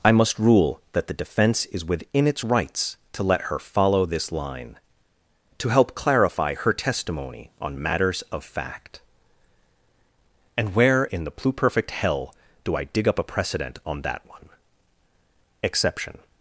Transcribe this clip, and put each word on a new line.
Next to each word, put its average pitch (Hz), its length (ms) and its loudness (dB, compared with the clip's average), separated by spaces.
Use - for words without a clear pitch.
I 110 80 8
must 113 280 4
rule 107 420 4
that - 140 -2
the 80 60 -8
defense 107 540 0
is 82 180 -8
within 87 400 -2
its 147 180 -2
rights 110 540 -2
to 104 120 -6
let 95 200 2
her 73 160 -6
follow 98 460 2
this 82 260 -4
line, 65 460 -8
to 127 100 -6
help 123 260 4
clarify 92 600 2
her 107 180 0
testimony - 880 -6
on 71 220 -8
matters 87 400 0
of - 140 -8
fact." - 560 -12
And 101 200 -4
where 131 300 4
in 85 220 -4
the 76 60 -6
pluperfect - 600 0
hell 71 440 -2
do 87 100 -2
I 73 100 -4
dig 110 240 0
up - 100 0
a 85 40 -2
precedent 71 640 -6
on 73 160 -6
that 64 240 -6
one? - 240 -20
"Exception." - 560 -4